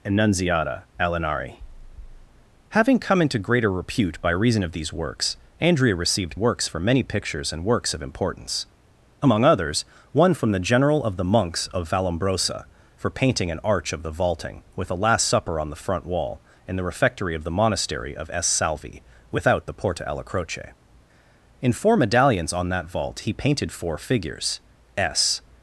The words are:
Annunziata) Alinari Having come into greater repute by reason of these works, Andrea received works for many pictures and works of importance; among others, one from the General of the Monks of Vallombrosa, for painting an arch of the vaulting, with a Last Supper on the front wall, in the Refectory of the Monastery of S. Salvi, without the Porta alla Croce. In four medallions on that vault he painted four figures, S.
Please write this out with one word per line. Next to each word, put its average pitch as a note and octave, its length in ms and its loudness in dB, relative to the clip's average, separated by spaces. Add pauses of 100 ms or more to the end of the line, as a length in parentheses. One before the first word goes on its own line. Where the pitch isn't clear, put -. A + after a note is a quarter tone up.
Annunziata) F2+ 800 2 (140)
Alinari D#2+ 600 -2 (1080)
Having A3+ 280 6
come F#3 240 2
into C3+ 160 2
greater A2+ 340 4
repute F2+ 480 0
by F2 120 2
reason G#2+ 320 4
of E2 80 -4
these D#2+ 200 -6
works, D#2 460 -4 (220)
Andrea C3 360 4
received F2 440 -2
works A2+ 280 0
for - 140 -6
many A2+ 240 2
pictures - 500 -4
and D#2 120 -6
works G#2+ 280 0
of D#2 100 -6
importance; - 640 -6 (540)
among A#2 240 4
others, F#2+ 400 2 (280)
one E3+ 200 6
from A#2+ 200 0
the F#2+ 120 0
General C#3 400 4
of G2+ 120 -2
the F#2 80 -2
Monks F#2 500 2
of F2 160 -4
Vallombrosa, F#2 760 -2 (280)
for - 160 -4
painting A#2 400 0
an D#2+ 140 -6
arch G2 280 0
of D#2+ 120 -8
the D#2+ 80 -6
vaulting, E2 500 -4 (140)
with F#2 160 -6
a F2+ 80 -4
Last A2 260 2
Supper F#2+ 320 0
on D2+ 120 -4
the D2+ 120 -12
front F#2 240 -2
wall, D#2+ 340 -4 (280)
in F#2 80 -4
the F#2 80 -4
Refectory F2+ 500 -2
of D#2 80 -6
the E2 80 -6
Monastery E2 680 -2
of D#2 140 -10
S. E2+ 160 -4
Salvi, - 560 -2 (300)
without A#2 340 0
the - 80 -10
Porta - 340 -4
alla C#2 140 -6
Croce. - 480 -8 (880)
In B2 120 2
four A3 240 4
medallions A#2 560 4
on F2 160 -2
that F2+ 200 -4
vault D2 320 -4
he A2 120 -4
painted B2+ 400 -2
four E2 260 -6
figures, - 640 -4 (360)
S. - 460 -2 (220)